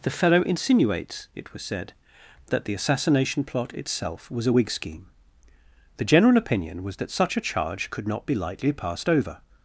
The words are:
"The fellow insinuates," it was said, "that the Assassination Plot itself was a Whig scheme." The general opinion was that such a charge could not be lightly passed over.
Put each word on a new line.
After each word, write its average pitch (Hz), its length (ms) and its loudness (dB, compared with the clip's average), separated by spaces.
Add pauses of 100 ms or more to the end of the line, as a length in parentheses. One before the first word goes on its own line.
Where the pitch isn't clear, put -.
"The - 60 -2
fellow 175 320 4
insinuates," 156 920 0
it - 180 -12
was - 80 -12
said, 95 320 -8 (540)
"that - 180 -2
the 104 80 -4
Assassination 135 720 2
Plot 127 300 -6
itself - 580 -8
was 117 160 -2
a 127 60 4
Whig 120 220 4
scheme." 82 360 -10 (920)
The 123 60 -4
general 214 320 6
opinion 92 480 0
was 98 140 -8
that - 120 -8
such - 280 -2
a 113 40 -4
charge 87 480 -4
could 104 180 -6
not 107 180 -4
be 147 80 -2
lightly 95 380 -2
passed 87 360 -6
over. 139 300 0 (260)